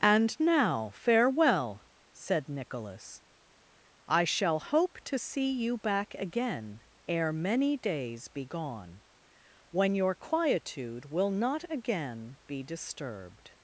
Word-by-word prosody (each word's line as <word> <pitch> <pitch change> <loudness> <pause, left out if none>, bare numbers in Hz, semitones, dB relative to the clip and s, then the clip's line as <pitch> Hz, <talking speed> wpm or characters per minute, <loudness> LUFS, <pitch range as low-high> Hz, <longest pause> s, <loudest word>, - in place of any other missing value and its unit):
"And 215 +2 +6
now 295 - +4
farewell!" 230 - +4 0.3
said 150 -2 -2
Nicholas. 125 -8 -9 0.9
"I 170 +2 +5
shall 170 -1 +2
hope 315 - +1
to 265 - -3
see 270 +2 -1
you 240 -2 -1
back 205 -2 -1
again 170 - -4 0.3
ere 165 -2 +1
many 235 - +1
days 135 - -4
be 140 -2 -8
gone, 115 - -8 0.7
when 195 +2 +3
your 190 -1 +2
quietude 145 - -2
will 195 +4 +2
not 270 - -1
again 145 - -4
be 140 -2 -6
disturbed." 130 - -9
175 Hz, 115 wpm, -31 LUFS, -, 0.9 s, And